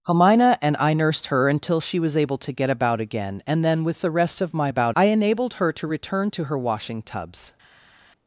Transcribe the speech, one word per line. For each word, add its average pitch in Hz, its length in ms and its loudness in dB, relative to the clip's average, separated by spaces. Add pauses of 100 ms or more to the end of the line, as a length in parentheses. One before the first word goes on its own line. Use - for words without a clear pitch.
Helmina 214 560 6
and 147 140 2
I 151 180 2
nursed 156 320 0
her 135 200 2
until 151 320 0
she 175 200 -4
was 160 180 0
able 139 220 0
to - 120 -8
get 131 200 -2
about 120 280 0
again, 104 460 -6
and 160 180 0
then, 160 200 2
with 160 180 -4
the 180 80 0
rest 170 320 0
of 175 120 -4
my 147 180 0
about, 120 300 0
I 185 100 4
enabled 214 480 0
her 165 160 0
to - 160 -8
return 196 440 -4
to 165 140 -4
her 139 120 -4
washing 113 460 -4
tubs." - 500 -12 (720)